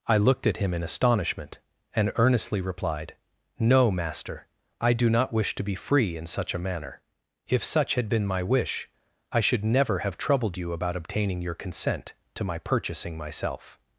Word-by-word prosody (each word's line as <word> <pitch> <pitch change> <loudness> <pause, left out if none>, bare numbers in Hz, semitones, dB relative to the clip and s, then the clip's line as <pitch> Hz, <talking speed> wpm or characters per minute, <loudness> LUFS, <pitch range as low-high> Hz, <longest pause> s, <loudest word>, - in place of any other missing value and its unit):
I 110 - +5
looked 120 +4 +3
at 105 - +1
him 95 -3 -1
in 85 0 -3
astonishment, 105 +3 +2 0.3
and 105 -1 +1
earnestly 115 -4 +3
replied: 80 -4 -5 0.4
"No, 125 0 +5
master, 85 -4 -3 0.3
I 120 +1 +3
do 120 0 +2
not 115 +2 +1
wish 110 -2 0
to - - -4
be 100 -1 -3
free 110 -3 +1
in 80 0 -8
such 80 - +1
a 90 - -4
manner. 85 -6 -6 0.5
If - - +1
such - - +4
had 120 -3 -1
been 110 -1 0
my 95 -2 -2
wish, 125 +5 0 0.4
I - - +2
should 105 - +3
never 115 -3 +2
have 100 -2 -4
troubled 115 -10 0
you 85 -1 -5
about 90 +1 -3
obtaining 90 +1 -3
your 85 -1 -4
consent 90 0 -1 0.2
to - - -3
my - - -4
purchasing 80 -2 -2
myself. 75 -1 -4
100 Hz, 180 wpm, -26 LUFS, 85-115 Hz, 0.5 s, I